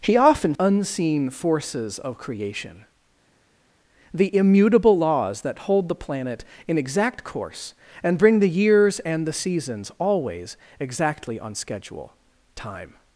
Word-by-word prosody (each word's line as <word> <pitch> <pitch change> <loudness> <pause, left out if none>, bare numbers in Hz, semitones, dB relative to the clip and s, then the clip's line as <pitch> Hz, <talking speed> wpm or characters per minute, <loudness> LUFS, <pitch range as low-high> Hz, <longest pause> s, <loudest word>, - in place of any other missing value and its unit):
He 215 +3 +3
often 250 - +5
unseen 185 -7 0
forces 135 - -4
of 130 -4 -9
creation, 105 -6 -10 1.3
the 190 +2 +1
immutable 205 +2 +6
laws 160 - -1
that - - -7
hold 195 -2 0
the 175 - -4
planet 130 -7 -8 0.2
in 165 - -1
exact 200 - -2
course - - -10 0.3
and 175 0 0
bring 215 +1 +6
the 200 -1 +4
years 205 +2 +4
and 160 -1 -4
the 160 - -4
seasons 130 - -5
always 130 - -3 0.2
exactly 140 -3 -4
on 110 -2 -13
schedule - - -10 0.4
time. - - -13
165 Hz, 130 wpm, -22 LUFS, 130-200 Hz, 1.3 s, immutable